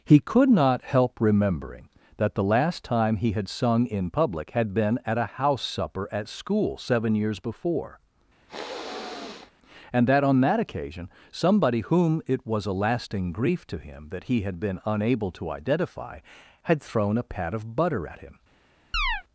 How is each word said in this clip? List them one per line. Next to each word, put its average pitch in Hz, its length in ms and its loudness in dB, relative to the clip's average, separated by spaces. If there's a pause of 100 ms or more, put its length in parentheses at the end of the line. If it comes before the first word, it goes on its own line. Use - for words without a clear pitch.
He 147 160 10
could 269 300 4
not 139 320 6
help - 400 2
remembering 92 680 2 (280)
that 104 180 0
the 104 80 0
last 120 400 2
time 110 340 0
he 113 160 0
had 98 140 -4
sung 117 380 0
in 98 240 -4
public 98 420 -2
had 113 220 -2
been 110 320 0
at 110 120 -2
a 117 200 -6
house 139 260 0
supper 95 480 -6
at 104 160 -6
school, 170 500 -4
seven 113 380 0
years 107 240 -2
before, - 600 -6 (1900)
and 123 140 4
that 139 160 4
on 139 180 4
that 175 180 4
occasion 85 500 -8 (220)
somebody 156 500 2
whom 160 460 2
it 143 180 -2
was 107 200 -2
a 101 80 -2
lasting 101 580 -2
grief 120 360 -2
to - 100 -8
him 73 320 -14
that 87 160 -10
he 123 160 0
had 92 180 -6
been 95 260 -4
unable 107 460 0
to 85 180 -8
identify 120 720 -6 (440)
had 160 180 0
thrown 104 360 0
a 127 60 0
pat 87 300 -6
of 113 220 -10
butter 139 320 -2
at - 160 -16
him. - 180 -18 (960)